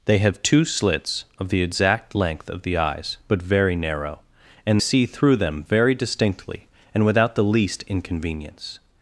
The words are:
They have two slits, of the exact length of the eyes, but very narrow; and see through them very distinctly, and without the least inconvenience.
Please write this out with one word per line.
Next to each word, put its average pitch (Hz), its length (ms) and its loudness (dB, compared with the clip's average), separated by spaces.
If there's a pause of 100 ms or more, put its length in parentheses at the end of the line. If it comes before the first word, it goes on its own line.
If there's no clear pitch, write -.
They 107 120 4
have 98 240 0
two 156 240 4
slits, - 600 -4 (120)
of 98 120 -6
the 95 120 0
exact 95 540 0
length 85 340 -2
of 87 140 -10
the 90 140 -2
eyes, 78 400 -4 (100)
but 95 140 0
very 95 340 2
narrow; 76 460 -4 (440)
and 107 160 2
see 123 280 2
through 139 320 2
them 78 320 -4
very 120 260 2
distinctly, 107 720 -4 (260)
and 107 120 2
without 113 300 2
the 110 80 2
least 104 400 0
inconvenience. 82 960 -8 (220)